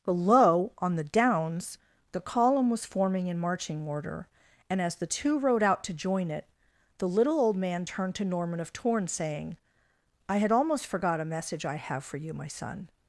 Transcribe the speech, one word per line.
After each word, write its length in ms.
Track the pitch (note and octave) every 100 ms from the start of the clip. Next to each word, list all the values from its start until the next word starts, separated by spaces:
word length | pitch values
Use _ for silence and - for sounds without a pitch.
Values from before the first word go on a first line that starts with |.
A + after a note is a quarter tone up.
Below, 680 | - F3 F3+ B3 G#3 E3+ F#3 -
on 160 | F3+
the 80 | E3
downs, 720 | D3 G#3+ B3 F3 D#3+ E3 - - _ _ _
the 100 | F3+
column 480 | - B3 A#3+ C#4 B3
was 160 | A3+
forming 420 | - F#3+ F#3+ F#3+ F3+
in 120 | F3
marching 480 | F3 F3 - D#3 D3+
order, 400 | D3 - - - _ _ _ _
and 100 | F#3+
as 160 | F3 -
the 100 |
two 360 | - - C#4+ D4
rode 240 | C4+ A#3+
out 200 | G#3 -
to 80 | -
join 360 | D#3 F#3 F#3+ E3+
it, 180 | D3+ - _ _ _ _ _
the 80 | F#3
little 320 | F#3+ C4 D#4+
old 180 | A3+ F#3+
man 280 | F#3 F3
turned 320 | F3 - F#3+
to 100 | F#3
Norman 340 | G3 F3+ E3+ E3+
of 140 | D#3+
Torn, 340 | - A#3+ A3+ F3
saying, 500 | - D#3+ D3+ D#3+ E3 _ _ _ _ _ _ -
"I 100 | G3+
had 140 | G#3
almost 360 | A3+ D#4+ D4 -
forgot 340 | F#3 F3+ E3
a 40 |
message 400 | D#3+ D#3+ - D#3
I 100 | D#3
have 280 | D3 - C3+
for 120 | - C#3+
you, 160 | D#3+
my 140 | D3 D3
son. 420 | - A#2 G3+ F#3 _